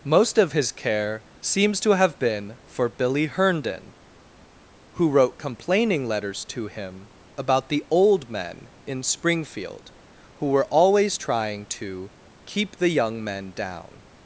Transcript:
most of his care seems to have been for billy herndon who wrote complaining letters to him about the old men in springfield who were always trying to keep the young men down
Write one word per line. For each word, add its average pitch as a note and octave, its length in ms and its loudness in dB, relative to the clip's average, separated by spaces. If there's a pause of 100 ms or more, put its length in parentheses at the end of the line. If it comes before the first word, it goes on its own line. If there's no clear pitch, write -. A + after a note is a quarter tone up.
most F3 360 4
of F3+ 140 4
his C#3 180 0
care G#2+ 520 -2 (180)
seems G3+ 400 0
to G#3+ 100 2
have F#3 260 2
been G#2+ 480 -2
for B2 240 -2
billy C3+ 380 0
herndon C#3+ 680 -2 (1000)
who E3 180 0
wrote C3+ 260 4
complaining E3+ 720 -2
letters G#2 380 -4
to A#2 200 -8
him G2 460 -12 (260)
about C3 320 0
the D3 220 -2
old F#3 360 4
men F2+ 440 -10 (160)
in C3 160 -8
springfield - 880 -4 (460)
who D3+ 100 -4
were C3+ 180 2
always G3 540 4
trying G#2+ 480 -4
to F#2+ 420 -10 (360)
keep G#3 320 -4
the F3+ 120 2
young A2+ 340 0
men G2 280 -8
down F2+ 520 -10 (220)